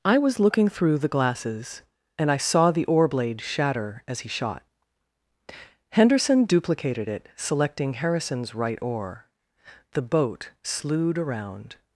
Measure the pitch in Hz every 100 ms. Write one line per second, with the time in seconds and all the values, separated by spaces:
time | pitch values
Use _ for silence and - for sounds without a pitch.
0 | 190 262 277 240 208 220 208 - 170 151
1 | 147 139 127 120 120 110 120 - _ _
2 | _ - 151 139 - 175 170 165 - 160
3 | 160 135 120 113 - - 143 123 104 110
4 | - 123 113 - 120 85 _ _ _ _
5 | _ _ _ _ - - - _ _ -
6 | 233 269 - 262 226 175 - 160 143 117
7 | 104 101 - - - 143 147 - 139 120
8 | 165 170 - 127 113 110 117 113 123 117
9 | 95 98 _ _ _ _ - - _ -
10 | 123 160 131 92 - _ - - 147 156
11 | 165 170 151 117 101 95 110 - _